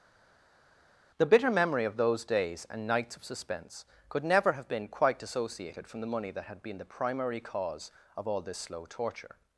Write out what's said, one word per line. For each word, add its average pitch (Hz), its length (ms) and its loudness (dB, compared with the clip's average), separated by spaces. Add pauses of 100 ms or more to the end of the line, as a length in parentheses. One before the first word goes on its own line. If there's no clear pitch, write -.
(1200)
The 160 80 6
bitter 240 240 8
memory 170 340 4
of 104 100 -2
those 117 300 2
days 90 460 0
and 110 160 -6
nights 117 280 0
of - 80 -20
suspense - 640 -10 (240)
could 143 140 -4
never 185 300 6
have 139 140 -8
been 110 200 -4
quite 135 320 4
dissociated 101 680 -6
from 113 140 -10
the 110 60 -6
money 113 240 -4
that 92 140 -8
had 98 180 -14
been 101 160 -10
the 92 60 -10
primary 127 540 -4
cause 90 520 -6 (240)
of 104 140 -4
all 101 120 0
this 87 160 -8
slow 82 320 -10
torture. - 500 -8 (220)